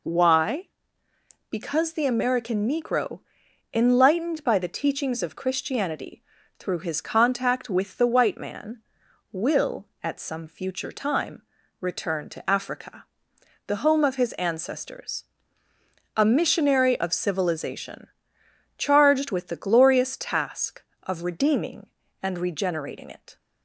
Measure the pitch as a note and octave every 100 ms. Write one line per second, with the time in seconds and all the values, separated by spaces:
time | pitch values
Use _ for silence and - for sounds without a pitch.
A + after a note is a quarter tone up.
0 | - E3+ E3+ D#3+ E3 D4 - _ _ _
1 | _ _ _ _ _ G#3+ - D4+ D#4+ -
2 | C#4+ A#3 A#3+ B3+ A#3+ G#3+ G#3+ D#4+ D#4 D#3+
3 | - F#3 _ _ _ _ _ A3 B3 B3
4 | C4 E4+ E4+ D#4+ - G#3 F3 - C#4+ C#4
5 | C4+ A#3+ D#3+ - C4 C4 - B3+ F3+ D#3
6 | - - _ _ _ _ - F3 F3 D#3
7 | - A3+ B3 B3 B3+ B3+ - F3+ G3 -
8 | A#3+ B3 A#3 - C3+ - - B3 _ _
9 | _ _ _ F#3+ A#3+ D#4 B2 B1+ - _
10 | E3 - - E3 D#3+ _ F#3 F3 - -
11 | C#4+ C4+ - - _ _ _ _ F3+ F3
12 | - D#3 D3+ - - G3 - - - G3+
13 | - _ _ _ _ _ - G3+ C#4+ D#4
14 | C#4+ C4 A#3+ - F3 E3 - D#3+ - -
15 | - - _ _ _ _ _ _ _ _
16 | _ - G#3+ B3+ E4+ - C#4+ C4+ B3+ B3+
17 | E3+ - G#3 F#3 F3+ D#3+ C#3 A#2 - -
18 | - _ _ _ _ _ _ _ - C#4+
19 | C#4+ C4+ C#4 F3+ - E3 G3 A3+ C4 C4
20 | B3+ - - E3+ C#3+ - - - _ _
21 | - E3+ F3 E3+ C#4+ C4+ D#3+ - - _
22 | _ _ F#3+ F3 F3+ D#3 F#3 D#3+ C#3 -
23 | - - - - _ _